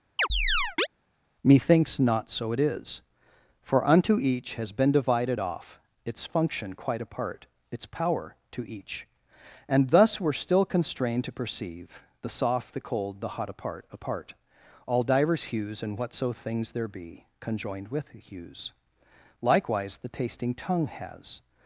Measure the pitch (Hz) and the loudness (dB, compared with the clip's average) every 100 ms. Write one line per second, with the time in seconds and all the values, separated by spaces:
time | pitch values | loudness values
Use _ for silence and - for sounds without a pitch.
0 | _ - - - 1077 1077 988 698 605 _ | _ -6 0 2 4 4 2 0 -2 _
1 | _ _ _ _ 131 139 - 165 156 - | _ _ _ _ 8 8 8 4 4 2
2 | 123 113 - - 113 120 147 95 - - | 2 2 -2 -6 -4 0 0 -2 -8 -12
3 | _ _ _ _ _ _ - 131 - 165 | _ _ _ _ _ _ 2 4 6 6
4 | - 214 135 123 - - 107 101 139 143 | 6 2 2 0 -4 -6 -6 2 4 4
5 | 131 120 123 120 92 82 - - _ _ | 2 0 0 -2 -2 -6 -12 -20 _ _
6 | - - - 165 160 - 101 90 - 117 | -10 -8 -2 0 0 -2 -8 -8 -6 -4
7 | 113 - 104 - - _ _ 113 - - | -6 -6 -8 -8 -18 _ _ -8 -8 -4
8 | 170 139 80 - _ - 113 107 - - | -2 -2 -4 -16 _ -10 -8 -10 -10 -14
9 | - _ _ _ - - - 135 131 170 | -14 _ _ _ -20 -20 0 2 6 8
10 | 220 - 170 135 - 185 190 180 160 - | 6 4 -2 -2 2 2 4 0 0 -2
11 | 123 120 123 127 113 - 95 85 87 - | 0 0 -4 -6 -6 -4 -6 -10 -14 -20
12 | _ _ 117 - 123 123 - 131 - 110 | _ _ -6 -2 0 0 -4 -12 -4 -4
13 | 101 101 107 - 101 - 107 87 - - | -4 -6 -8 -6 -8 -6 -8 -8 -14 -10
14 | - 98 - - _ _ - - - 123 | -6 -6 -8 -20 _ _ -20 -20 -2 0
15 | 120 131 151 165 - 110 104 107 107 104 | 2 2 4 0 -2 -4 -4 -6 -6 -6
16 | 123 - 127 117 117 113 110 120 113 95 | -6 -4 -4 -4 -4 -4 -4 -4 -6 -8
17 | 85 82 _ _ - 107 107 98 98 143 | -14 -16 _ _ -6 -4 -4 -8 -6 -8
18 | - 110 - 95 85 - - _ _ _ | -8 -18 -14 -14 -14 -12 -14 _ _ _
19 | _ _ _ _ 120 170 - 104 98 - | _ _ _ _ 2 2 2 -2 -2 -8
20 | 127 - 120 - 120 120 - 180 139 - | -10 -6 -6 -2 -4 -4 -2 -2 -2 -6
21 | 87 82 - - _ _ | -12 -12 -14 -14 _ _